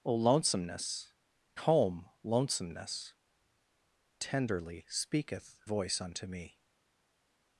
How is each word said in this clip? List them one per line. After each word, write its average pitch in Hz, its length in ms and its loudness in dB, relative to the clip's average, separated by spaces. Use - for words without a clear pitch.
O 127 120 2
lonesomeness! 113 960 2
Home, 104 560 2
lonesomeness! 110 880 -2
Tenderly 87 680 -2
speaketh - 760 -4
voice 104 360 -2
unto 90 280 -8
me! 90 340 -12